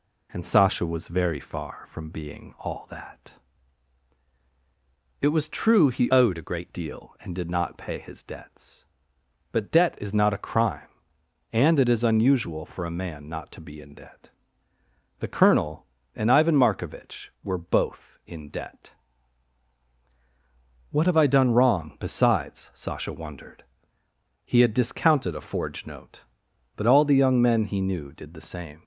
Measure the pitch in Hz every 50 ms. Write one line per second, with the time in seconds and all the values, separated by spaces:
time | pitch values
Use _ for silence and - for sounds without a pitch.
0 | _ _ _ _ _ _ - 90 87 - - 117 98 92 - - 87 82 82 82
1 | - - 87 92 90 87 80 71 - - - 76 76 71 - - - - - -
2 | 80 80 82 82 76 73 73 73 71 - - _ - 85 - - - _ - -
3 | - - - _ _ - - _ _ _ _ _ _ _ _ _ _ _ _ _
4 | _ _ _ _ _ _ _ _ _ _ _ _ _ _ _ _ _ _ _ _
5 | _ _ _ _ - 147 156 160 147 - - - - 220 233 214 160 135 - -
6 | 120 120 131 131 123 107 87 82 78 - 90 87 87 _ - 92 85 73 65 -
7 | - - _ _ - 95 85 90 87 85 90 87 85 - - - - - 82 76
8 | - - 73 - - - 76 - - _ _ - - - - - _ _ _ _
9 | _ _ _ _ _ _ _ _ _ _ - 117 104 90 - 160 180 - - -
10 | 107 101 104 104 104 107 101 - - - - 113 117 104 76 73 - _ _ _
11 | _ _ _ _ _ _ _ _ _ _ - 113 127 160 165 143 127 120 120 110
12 | 120 117 110 110 113 131 139 120 104 87 78 78 78 - - - 87 82 82 87
13 | 92 90 78 73 73 76 82 80 76 _ - - 80 78 76 76 71 73 71 -
14 | - - - _ - - _ _ _ _ _ _ _ _ _ _ _ _ _ _
15 | _ _ _ _ 120 - - - 180 202 175 113 82 76 76 - _ _ _ _
16 | _ _ _ - 107 113 127 147 156 165 160 139 127 113 98 - - 76 - -
17 | - - - - - - _ _ _ 101 92 90 87 _ - 104 87 69 - -
18 | - _ _ _ _ - 87 80 76 73 82 87 71 - - _ _ - _ _
19 | _ _ _ _ _ _ _ _ _ _ _ _ _ _ _ _ _ _ _ _
20 | _ _ _ _ _ _ _ _ _ _ _ _ _ _ _ _ _ _ 151 147
21 | 160 180 156 160 151 135 135 135 131 123 117 120 131 127 104 85 80 85 - _
22 | 104 92 - - 123 120 110 82 69 73 _ - - - _ - - - 78 76
23 | - - 78 78 80 78 73 64 - - - - _ _ _ _ _ _ _ _
24 | _ _ _ _ _ _ _ _ _ _ - 120 120 117 107 127 117 - - -
25 | - 165 156 139 - 90 78 76 - - - 92 82 76 76 - - 80 73 69
26 | - _ - - _ _ _ _ _ _ _ _ _ _ _ - 95 113 131 143
27 | 151 143 143 135 135 131 127 123 120 120 117 113 107 92 101 98 95 95 95 87
28 | 73 71 71 - 80 76 82 85 - - - 87 87 78 76 78 _